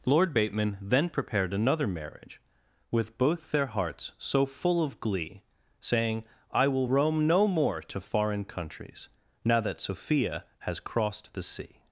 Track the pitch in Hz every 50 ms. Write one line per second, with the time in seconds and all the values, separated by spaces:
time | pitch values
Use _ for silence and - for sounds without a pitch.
0 | _ 127 139 160 185 175 139 117 107 107 101 107 107 107 101 98 98 98 123 135
1 | 165 175 - - 117 - - 101 95 90 98 98 113 127 151 156 143 104 90 80
2 | 76 - - - - - - - _ _ _ _ _ _ _ _ _ _ - 117
3 | 107 - _ - 127 143 175 170 - - - 147 139 117 101 107 90 80 76 -
4 | - - - _ - - - 135 139 135 - - - 175 175 170 160 139 123 _
5 | - 110 98 90 82 80 95 98 _ _ _ _ _ _ _ _ - - 123 113
6 | 117 113 110 113 110 - - _ _ _ - 120 135 143 135 135 131 120 127 139
7 | 147 156 156 156 151 156 165 190 208 208 185 165 147 113 87 80 - - - 95
8 | - - - 107 107 107 104 101 98 - - 92 85 76 - - - - - -
9 | - - _ _ _ _ _ _ _ 117 117 117 107 104 87 - - - 95 -
10 | - - 156 147 113 87 78 82 - _ _ _ - 92 87 - _ - - 120
11 | 110 104 101 - - - - 95 87 - - - 80 - - _ _ _